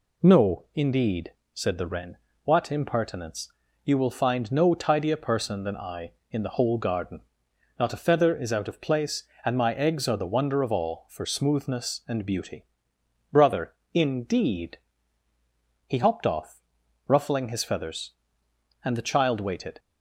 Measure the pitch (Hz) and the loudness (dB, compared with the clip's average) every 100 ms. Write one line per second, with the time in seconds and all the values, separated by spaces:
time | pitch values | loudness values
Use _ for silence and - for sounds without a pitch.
0 | _ _ 175 180 101 82 _ - 143 131 | _ _ 8 8 6 0 _ -2 0 2
1 | 113 87 85 _ _ - 107 85 87 90 | 0 -2 -6 _ _ -4 -4 -2 -4 -6
2 | 90 85 _ _ - 165 - 147 139 117 | -8 -16 _ _ 2 2 2 -4 0 -2
3 | 110 95 80 - - _ _ _ - 139 | -2 -8 -10 -12 -16 _ _ _ 0 2
4 | 131 - 127 123 107 135 175 165 - 151 | 0 0 0 0 -2 2 2 2 2 2
5 | 156 151 - 113 - 101 101 101 95 87 | 2 -2 0 -2 -2 -6 -6 -6 -10 -10
6 | 85 _ _ 117 98 - 117 117 107 90 | -12 _ _ -6 -4 0 0 2 -2 -2
7 | 85 87 _ _ _ _ _ - 120 110 | -6 -14 _ _ _ _ _ -4 -2 0
8 | - 170 170 165 117 110 104 - - 156 | 0 4 4 2 -2 -2 -4 -8 -2 0
9 | 147 - - _ 123 123 117 - 151 160 | 0 -8 -12 _ -2 0 0 0 -2 0
10 | 127 104 90 113 143 139 127 104 82 82 | -2 -2 0 0 0 -2 0 -2 -2 -6
11 | _ - 87 - 139 143 - 123 - - | _ -10 -8 0 0 0 -2 -6 -6 -10
12 | - 113 101 95 - - _ _ _ _ | -6 -6 -2 -4 -4 -16 _ _ _ _
13 | _ _ _ 143 143 104 80 _ _ 170 | _ _ _ 6 6 4 -6 _ _ 0
14 | 147 131 120 247 175 90 82 - _ _ | 0 -2 0 2 2 0 -6 -12 _ _
15 | _ _ _ _ _ _ _ _ _ 131 | _ _ _ _ _ _ _ _ _ 2
16 | 190 226 107 78 - - _ _ _ _ | 2 2 -2 -2 -8 -20 _ _ _ _
17 | - 139 - 139 123 117 - 95 82 - | 2 2 2 -4 -2 -8 -4 -4 -4 -10
18 | - _ _ _ _ _ _ _ 131 117 | -14 _ _ _ _ _ _ _ -4 -4
19 | - 143 131 110 98 87 - - _ _ | 0 2 2 0 -4 -4 -8 -14 _ _